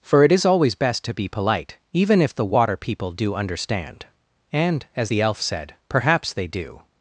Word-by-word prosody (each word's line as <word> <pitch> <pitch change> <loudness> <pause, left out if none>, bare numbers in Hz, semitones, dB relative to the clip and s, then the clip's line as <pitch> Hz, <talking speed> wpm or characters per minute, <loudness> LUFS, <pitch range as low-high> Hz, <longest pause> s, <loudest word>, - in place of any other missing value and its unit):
For 145 -1 +6
it 145 - +7
is 185 +1 +5
always 165 - +4
best 125 +1 -1
to 115 - -4
be 105 -4 -5
polite, 105 +1 -2 0.2
even 195 +2 +5
if 150 - 0
the 115 - -1
water 105 0 +3
people 100 -3 -6
do 100 +3 -3
understand. 95 -4 -5 0.5
And, 155 -2 0
as 120 -3 -3
the 110 -2 0
Elf 110 -1 0
said, - - -4
"Perhaps - - +2
they - - -5
do." - - -9
115 Hz, 195 wpm, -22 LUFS, 105-150 Hz, 0.5 s, it